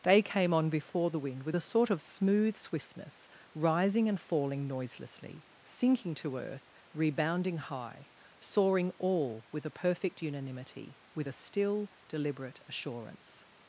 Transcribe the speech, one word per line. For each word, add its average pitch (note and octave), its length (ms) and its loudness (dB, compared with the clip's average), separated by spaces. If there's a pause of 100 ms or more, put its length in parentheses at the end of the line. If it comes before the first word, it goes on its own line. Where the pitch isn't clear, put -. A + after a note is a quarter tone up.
They G3+ 200 8
came F#3 280 2
on D#3+ 200 4
before E3 400 0
the D#3+ 80 -2
wind C3 240 -4
with D#3+ 120 -2
a F3 140 0
sort A#3 240 4
of E3 100 2
smooth G#3 540 2
swiftness, - 720 -10 (260)
rising F3+ 540 2
and G3+ 120 0
falling C#3 460 0
noiselessly, - 800 -8 (200)
sinking A#3+ 500 0
to C3 220 -4
earth, A2+ 360 -8 (220)
rebounding D#3+ 640 0
high, C3+ 540 -10 (280)
soaring F#3+ 600 2
all D3 520 0
with D3+ 140 -6
a D#3 60 -4
perfect F3+ 500 -2
unanimity, C3+ 800 -8 (160)
with C#3+ 140 -4
a C#3 60 -8
still, G3+ 560 -2 (200)
deliberate C#3+ 580 -4
assurance. - 760 -10 (240)